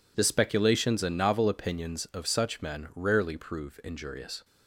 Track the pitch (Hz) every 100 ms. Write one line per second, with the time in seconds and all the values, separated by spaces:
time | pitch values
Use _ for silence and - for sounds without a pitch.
0 | _ - 101 - 107 107 110 117 123 113
1 | 90 85 98 107 107 - 95 85 82 82
2 | - 92 85 - 117 - 80 78 78 -
3 | 95 107 85 73 - 82 71 - 92 78
4 | 73 67 - - _ _